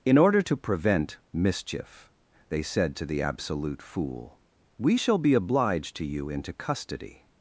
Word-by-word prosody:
"In 130 Hz, +1 st, +8 dB
order 200 Hz, +6 st, +8 dB
to 160 Hz, -6 st, 0 dB
prevent 95 Hz, -, 0 dB, 0.2 s
mischief," 90 Hz, +3 st, -3 dB, 0.4 s
they 75 Hz, -, -2 dB
said 70 Hz, -2 st, 0 dB
to 80 Hz, -, -5 dB
the 75 Hz, -1 st, -2 dB
Absolute 75 Hz, 0 st, -4 dB
Fool, 60 Hz, -2 st, -7 dB, 0.4 s
"we -, -, +4 dB
shall 240 Hz, -3 st, +3 dB
be 150 Hz, -6 st, +4 dB
obliged 110 Hz, -, +2 dB
to -, -, -5 dB
you 75 Hz, 0 st, -5 dB
into 70 Hz, -1 st, -6 dB
custody." -, -, -7 dB
80 Hz, 155 wpm, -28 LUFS, -, 0.4 s, In